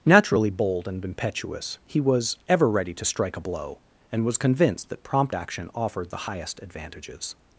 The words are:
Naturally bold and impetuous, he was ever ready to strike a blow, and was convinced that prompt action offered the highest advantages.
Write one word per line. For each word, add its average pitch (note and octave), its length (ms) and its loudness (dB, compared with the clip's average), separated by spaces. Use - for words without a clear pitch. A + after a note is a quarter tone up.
Naturally D3 440 6
bold F#2+ 380 -2
and F#2 180 -6
impetuous, - 800 -6
he - 140 0
was B2+ 380 2
ever E3 180 6
ready G2 240 2
to E2+ 140 -10
strike - 320 -2
a E2 40 -8
blow, D#2 400 -6
and A2+ 140 0
was A#2 140 0
convinced C3 500 2
that - 160 -12
prompt C#3 320 0
action F2 400 -8
offered G2+ 360 -4
the - 200 -8
highest F#2 340 -8
advantages. - 760 -14